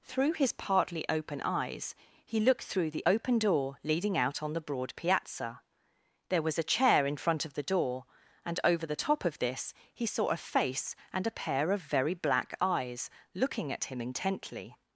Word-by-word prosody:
Through 270 +5 +1
his 280 -6 +3
partly 185 -4 +1
open 155 -1 -2
eyes - - -2 0.3
he 225 - -1
looked 245 +3 +4
through 170 -5 -1
the 155 - -4
open 230 +5 +4
door 150 -11 +2
leading 170 +5 +1
out 130 +3 +1
on 150 0 -3
the 165 - -2
broad 135 -4 -5
piazza. 145 -9 -1 0.7
There 175 -4 +2
was 160 -1 0
a 165 - +2
chair 245 - +5
in 145 +1 -1
front 165 +1 +1
of 150 - -11
the 145 - -2
door, 130 -7 0 0.4
and 170 0 -2
over 165 -1 +4
the 150 0 -3
top 300 - +1
of - - 0
this - - -2 0.2
he 235 - -3
saw 215 0 0
a 165 - +2
face 130 -4 -1 0.2
and 185 +3 -1
a 225 - -3
pair 145 +7 0
of 200 -1 +1
very 150 +2 +1
black 175 - +1
eyes 125 -10 0 0.2
looking 180 - -1
at - - -2
him 130 -2 -6
intently. 155 +11 -4
165 Hz, 190 wpm, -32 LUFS, 140-195 Hz, 0.7 s, chair